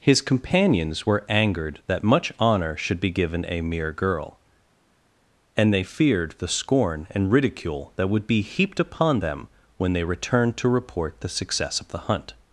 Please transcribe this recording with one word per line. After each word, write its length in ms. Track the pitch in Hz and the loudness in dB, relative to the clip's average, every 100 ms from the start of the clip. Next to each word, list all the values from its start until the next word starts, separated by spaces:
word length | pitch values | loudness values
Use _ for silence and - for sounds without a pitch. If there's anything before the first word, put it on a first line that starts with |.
His 160 | - 131 | 4 4
companions 880 | - 131 - 180 196 101 80 80 | 2 -2 2 2 4 2 0 -2
were 200 | - 104 - | 0 0 2
angered 540 | 107 107 85 78 76 - | 2 2 0 -6 -8 -4
that 180 | 90 | -2
much 260 | 104 151 - - | 2 2 0 0
honor 380 | 113 104 82 78 | 2 2 0 -6
should 240 | - 87 | -4 -2
be 100 | 98 | 0
given 340 | 87 85 85 85 | 0 0 -2 -4
a 120 | 85 | -4
mere 300 | 82 82 78 | -2 -2 -4
girl, 480 | 78 95 82 73 - _ _ _ _ _ _ _ _ _ _ _ - | -2 -2 -2 -6 -16 _ _ _ _ _ _ _ _ _ _ _ 2
and 160 | 107 | 4
they 120 | 98 | 4
feared 520 | 95 - 156 95 82 - | 0 2 2 2 -2 -6
the 100 | 87 | -6
scorn 580 | - - 135 98 78 80 | -6 0 2 2 -2 -4
and 200 | 101 95 | -2 2
ridicule 640 | 127 131 - 85 73 69 - | 4 2 -2 -8 -8 -8 -4
that 120 | 95 | 0
would 180 | 107 107 | 0 0
be 140 | 113 | -2
heaped 400 | 101 - 196 - | 0 -2 -2 -2
upon 400 | 170 - 160 123 | -6 0 0 2
them 300 | 82 71 - _ _ _ | -2 -6 -12 _ _ _
when 160 | 92 | 0
they 100 | 87 | 0
returned 520 | 85 87 - 123 120 117 | -2 -4 0 2 2 0
to 100 | 123 | 0
report 540 | 123 123 - 78 - | 0 -2 -6 -6 -6
the 60 | - | -8
success 520 | - 95 - 73 - | -8 -6 -6 -4 -6
of 80 | - | -8
the 180 | 92 - | -10 -2
hunt. 280 | 92 - - _ | -2 -4 -20 _